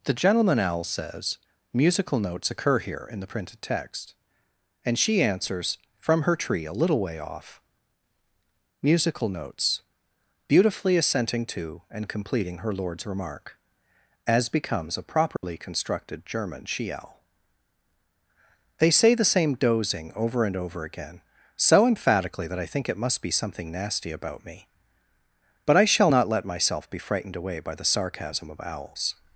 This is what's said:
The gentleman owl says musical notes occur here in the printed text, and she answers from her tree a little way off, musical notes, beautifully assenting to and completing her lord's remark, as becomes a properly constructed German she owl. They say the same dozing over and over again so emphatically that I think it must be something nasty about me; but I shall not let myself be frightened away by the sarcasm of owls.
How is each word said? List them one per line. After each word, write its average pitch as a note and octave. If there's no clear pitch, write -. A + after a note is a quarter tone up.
The C#3
gentleman G3+
owl F2
says -
musical D3
notes F2+
occur C3
here -
in A2+
the F#2+
printed -
text, -
and A#2
she G#3+
answers F#2+
from D#3+
her E3
tree E2+
a D#2
little A#2+
way E2
off, D#2
musical D3+
notes, -
beautifully F#3
assenting A#2+
to E2
and G#2+
completing F#2
her G#2
lord's F2+
remark, F#2+
as A#2
becomes G2
a F2+
properly F2+
constructed -
German F#2
she G2
owl. -
They E3
say A3+
the A3
same D3+
dozing A2
over A2+
and F#2+
over F2
again D#2+
so G3
emphatically G2
that F2+
I F2
think C#3
it -
must A#2
be -
something F2
nasty F2+
about D2+
me; E2
but D3+
I G3+
shall G3+
not B2
let G#2+
myself F2+
be F2+
frightened G2
away F2
by D#2
the D#2
sarcasm E2
of D2+
owls. D2+